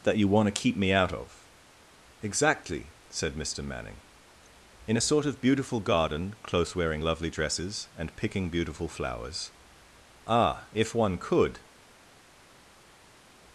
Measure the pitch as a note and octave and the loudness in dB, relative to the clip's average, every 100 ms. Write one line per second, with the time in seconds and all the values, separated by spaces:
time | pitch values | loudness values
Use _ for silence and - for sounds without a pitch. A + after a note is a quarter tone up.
0 | - G2 G2 G#2 G#2+ - B2+ G2 F#2+ F#2+ | 2 4 6 6 4 2 0 2 4 4
1 | F2+ - B1 - - - - - - - | 2 -2 -10 -18 -20 -20 -20 -20 -20 -20
2 | - - G#2+ F#2+ D3 - - D2 B1+ - | -20 -10 -6 2 2 2 -4 -8 -8 -20
3 | - - D#2+ D2 C#2+ - C#2+ B1 A1 G#1+ | -12 -4 -4 -4 -6 -6 -8 -8 -12 -16
4 | - - - - - - - - - A2+ | -20 -20 -20 -20 -20 -20 -20 -16 -2 0
5 | - D3+ C#3+ A#2 B2 C3+ C3 A#2+ G2+ E2+ | 2 2 2 0 2 2 0 -4 2 2
6 | D#2+ D2+ F#2+ G#2+ - F2+ E2 F2+ E2 D2+ | 2 -2 -6 -8 -2 0 0 0 -2 0
7 | D#2+ D#2+ E2 D#2 D2+ - F2 G#2+ - - | -2 -2 -4 -2 -2 -2 -6 -8 -12 -10
8 | D#2+ - A2 G2+ F2+ E2+ D#2+ D2+ D#2+ - | -10 -6 -4 -4 -2 -2 -2 -4 -8 -6
9 | C#2 A#1+ A#1+ - - - - - - - | -6 -6 -10 -10 -12 -16 -20 -20 -20 -20
10 | - - - A#2 F#2 C2 - G#2+ A2+ A#2 | -20 -16 0 4 4 0 -6 -2 0 2
11 | G#2+ F2 - E3+ D#2 - - - - - | 2 0 2 2 2 0 -20 -20 -20 -20
12 | - - - - - - - - - - | -20 -20 -20 -20 -20 -20 -20 -20 -20 -20
13 | - - - - - | -20 -20 -20 -20 -20